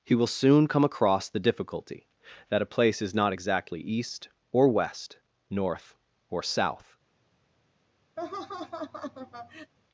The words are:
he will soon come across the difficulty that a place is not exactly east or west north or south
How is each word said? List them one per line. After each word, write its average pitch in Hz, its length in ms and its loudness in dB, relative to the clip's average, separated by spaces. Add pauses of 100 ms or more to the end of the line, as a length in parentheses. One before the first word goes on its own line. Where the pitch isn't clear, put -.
he - 120 2
will 117 120 2
soon 147 400 6
come 147 160 2
across 101 460 2
the 107 100 -4
difficulty - 680 -4 (420)
that 104 120 0
a 101 100 -6
place 117 300 2
is 101 120 -6
not 104 200 2
exactly 90 500 -4
east 110 480 -6 (220)
or 135 160 6
west - 500 -2 (320)
north 95 440 -6 (360)
or 87 120 -6
south - 520 -4 (3000)